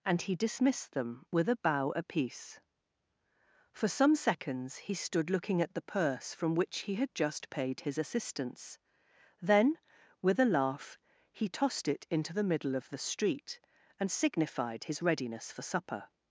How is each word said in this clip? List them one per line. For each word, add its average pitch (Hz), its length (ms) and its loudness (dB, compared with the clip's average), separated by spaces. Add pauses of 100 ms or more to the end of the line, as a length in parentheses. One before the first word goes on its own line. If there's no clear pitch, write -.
And 175 200 2
he 190 120 -2
dismissed 247 580 0
them 120 380 -4
with 170 160 4
a 240 100 2
bow 143 380 2
apiece. - 640 -4 (1120)
For - 160 -2
some 294 280 6
seconds 131 720 -2
he 202 60 0
stood 160 340 -2
looking 185 320 0
at - 140 -2
the - 80 -4
purse 156 500 -2
from 165 220 0
which 185 260 0
he 196 140 -4
had 254 180 -2
just - 360 -2
paid 131 320 -4
his 143 160 -4
assistants, - 800 -6 (640)
then, 208 360 6 (420)
with 185 180 4
a 262 60 6
laugh, 139 540 0 (340)
he 214 160 -2
tossed - 380 -2
it 139 240 -2
into 156 200 0
the 202 120 0
middle 151 320 0
of 127 160 -4
the 143 60 -8
street, - 600 -2 (400)
and 190 120 0
signified 139 720 0
his - 180 -6
readiness 135 500 -2
for 127 120 -10
supper. 147 460 -6 (220)